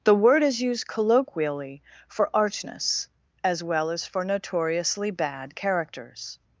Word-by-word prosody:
The 210 - +8
word 240 +9 +7
is 275 -5 +2
used 245 -2 -2
colloquially 155 - 0 0.2
for 210 - 0
archness, 210 -1 0 0.4
as 175 -2 0
well 160 -1 -1
as 170 0 -3
for 185 -2 -4
notoriously 185 +1 -1
bad 140 -6 -5
characters. 180 -4 -5
185 Hz, 125 wpm, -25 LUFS, 160-215 Hz, 0.4 s, The